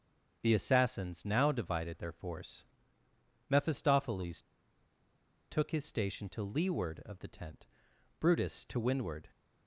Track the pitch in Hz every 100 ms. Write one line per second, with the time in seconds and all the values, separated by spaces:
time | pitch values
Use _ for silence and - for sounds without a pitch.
0 | _ _ _ _ 117 107 - 127 127 -
1 | 90 87 101 107 147 123 90 82 82 82
2 | 85 - 90 82 85 - _ _ _ _
3 | _ _ _ _ _ 143 165 143 147 139
4 | - 98 87 80 _ _ _ _ _ _
5 | _ _ _ _ _ - 147 156 - -
6 | 101 - 101 - 101 123 185 139 85 80
7 | - 98 - - 78 - - _ _ _
8 | _ _ 160 156 90 - - 120 113 135
9 | 95 78 - _ _ _